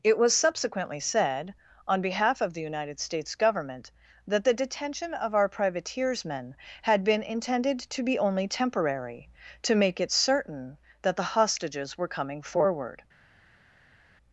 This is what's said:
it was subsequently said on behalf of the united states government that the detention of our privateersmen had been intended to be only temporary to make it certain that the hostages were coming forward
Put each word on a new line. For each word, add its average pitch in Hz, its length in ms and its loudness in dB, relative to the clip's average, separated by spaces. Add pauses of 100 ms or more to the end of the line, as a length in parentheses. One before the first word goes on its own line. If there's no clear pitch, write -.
it 214 140 6
was 233 180 4
subsequently 202 640 0
said 160 540 0 (340)
on 190 140 2
behalf 202 400 2
of 180 140 -4
the 165 60 -6
united 151 380 -6
states - 360 -6
government 151 560 0 (340)
that 202 180 0
the 247 100 6
detention 285 600 -4
of 214 220 -4
our 202 120 6
privateersmen 175 1080 -4 (260)
had 202 220 4
been 214 180 4
intended 247 600 -2
to - 200 -8
be 254 160 0
only 196 300 2
temporary 139 800 -2 (320)
to 226 140 2
make 196 240 4
it 180 120 -2
certain 147 680 0 (240)
that 185 140 2
the 196 60 -2 (140)
hostages 151 640 0
were 175 80 0
coming 147 340 -6
forward 147 600 0 (1300)